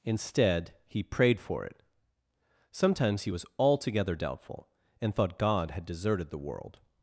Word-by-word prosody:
Instead 85 -6 +1
he 105 - -4
prayed 120 -2 +4
for - - -6
it. - - -15 0.9
Sometimes 110 - +2
he 105 - -3
was 90 -2 -5
altogether 130 -9 +3
doubtful - - -8 0.3
and 110 -2 -1
thought 95 -4 0
God 105 -6 +2
had 90 +2 -8
deserted 85 -1 -2
the 80 - -8
world. 70 0 -11
100 Hz, 145 wpm, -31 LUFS, 85-110 Hz, 0.9 s, prayed